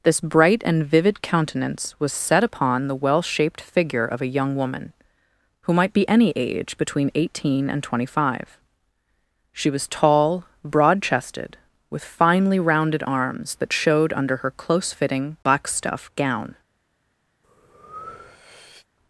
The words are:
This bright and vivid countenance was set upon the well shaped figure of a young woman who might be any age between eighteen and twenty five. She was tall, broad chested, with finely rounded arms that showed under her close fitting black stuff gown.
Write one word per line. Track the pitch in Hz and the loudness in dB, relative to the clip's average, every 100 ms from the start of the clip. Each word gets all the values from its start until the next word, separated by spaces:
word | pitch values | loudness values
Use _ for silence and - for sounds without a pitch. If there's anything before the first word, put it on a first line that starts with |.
This | 170 160 | 2 0
bright | 160 160 160 226 | 0 4 4 4
and | - 165 | 2 0
vivid | 147 160 190 214 | 2 2 2 -2
countenance | - 170 151 131 131 139 - - | -2 0 0 -4 -6 -6 -12 -6
was | 143 | -6
set | - - 165 | -4 2 2
upon | 226 - 131 123 139 | 2 0 0 0 -2
the | |
well | 135 139 156 | -2 0 0
shaped | - - 156 - | 0 -2 -2 -2
figure | - 180 165 120 | -4 -2 0 -2
of | 113 120 | -2 -4
a | 131 | -4
young | 135 139 | -2 -2
woman | 139 131 131 - _ _ _ _ _ _ _ | -2 -4 -6 -14 _ _ _ _ _ _ _
who | - | 0
might | 170 196 | 2 2
be | 208 - | 2 4
any | 220 220 | 4 4
age | 123 123 - - | 2 -4 -6 -8
between | - 151 147 139 | -6 -4 -2 -2
eighteen | 151 - - 147 135 139 | 0 -2 -4 -2 -2 -2
and | 143 | -6
twenty | - 120 123 | -4 -4 -2
five. | - 143 120 - _ _ _ _ _ _ _ _ _ _ | 0 0 -2 -10 _ _ _ _ _ _ _ _ _ _
She | - 156 | -4 -2
was | 139 - | -2 -6
tall, | - 151 147 151 180 - _ | 2 4 6 4 0 -8 _
broad | 151 151 147 196 | -2 4 4 4
chested, | - 123 - - - - _ _ _ | 0 -4 -4 -12 -14 -16 _ _ _
with | 147 | -12
finely | - - 170 180 196 190 | -12 2 4 4 2 2
rounded | 165 156 156 151 | 2 2 0 -2
arms | - 135 127 - - - | -2 -2 -2 -6 -12 -8
that | - | -4
showed | - - 151 160 | 0 2 2 2
under | - 139 131 | -2 -4 -4
her | 135 | -6
close | - - 170 - | -8 -2 -2 -2
fitting | - 139 135 143 156 | -4 -4 -2 -6 -4
black | 135 139 - | 0 0 0
stuff | - - - - | -6 -6 -8 -10
gown. | - 139 113 71 - _ _ _ _ _ _ _ _ _ 1077 1077 1077 1077 1077 1077 1077 1077 _ - - - - _ _ | -6 -4 -4 -6 -16 _ _ _ _ _ _ _ _ _ _ _ _ -20 -18 -18 -20 -20 _ -20 -20 -20 -20 _ _